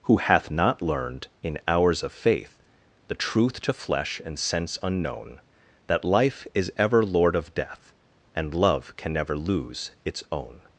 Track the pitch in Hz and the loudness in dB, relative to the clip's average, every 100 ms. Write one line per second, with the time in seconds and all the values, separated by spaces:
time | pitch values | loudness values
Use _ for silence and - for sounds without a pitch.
0 | - 107 - 87 - 78 95 - - 147 | 4 4 6 4 4 0 0 0 -2 -2
1 | 64 135 - _ - 76 - 85 87 80 | -4 -10 -14 _ -8 -4 0 4 4 2
2 | - - 117 98 - _ _ _ _ _ | -6 0 0 0 -4 _ _ _ _ _
3 | _ - - 110 123 - - - - 71 | _ -8 -2 2 2 0 -6 -6 -4 -4
4 | 73 - 82 78 - 85 85 - 95 92 | -2 -8 -10 -6 -4 -2 -4 -6 -4 -2
5 | 78 57 57 - _ _ _ _ - 85 | -2 -6 -14 -20 _ _ _ _ -2 0
6 | 90 101 135 - - 101 92 - 107 113 | 2 2 2 -2 -4 -2 -2 0 2 4
7 | 107 90 87 85 80 - 71 - _ _ | 4 4 4 2 -4 -8 -8 -12 _ _
8 | _ _ _ - 78 80 98 71 - - | _ _ _ -6 -4 2 2 2 -4 -10
9 | 85 78 76 76 85 92 62 62 - _ | -4 -4 -2 -4 -2 -2 -4 -12 -14 _
10 | - - - 76 60 62 _ | -8 -8 -8 -8 -8 -16 _